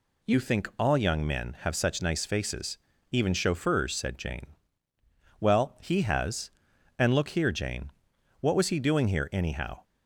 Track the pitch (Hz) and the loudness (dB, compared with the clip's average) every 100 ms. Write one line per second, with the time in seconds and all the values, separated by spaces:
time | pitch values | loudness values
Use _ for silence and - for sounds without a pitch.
0 | _ _ - 127 - 110 - - 120 147 | _ _ 0 0 2 -2 -2 -2 2 4
1 | 95 78 76 67 60 65 - - 92 - | 2 2 0 -2 -4 -6 -6 -2 -2 0
2 | 85 82 - 104 101 - - - _ _ | -2 -2 -2 -4 -4 -8 -10 -12 _ _
3 | _ 123 98 90 95 85 175 135 64 - | _ 0 2 2 0 0 0 0 -2 -4
4 | 65 62 - 62 - - _ _ _ _ | -6 -6 -10 -10 -14 -20 _ _ _ _
5 | _ _ _ _ 107 104 135 - - 180 | _ _ _ _ 4 4 2 -6 -2 0
6 | 123 67 69 - - _ _ _ _ - | 2 0 0 -6 -10 _ _ _ _ 0
7 | 120 131 147 180 147 78 67 62 67 _ | 4 4 2 0 0 0 -6 -6 -12 _
8 | _ _ _ _ 139 185 185 165 131 151 | _ _ _ _ 0 2 0 0 0 2
9 | 113 87 71 98 87 73 58 - _ _ | 2 0 0 -2 -2 -2 -8 -10 _ _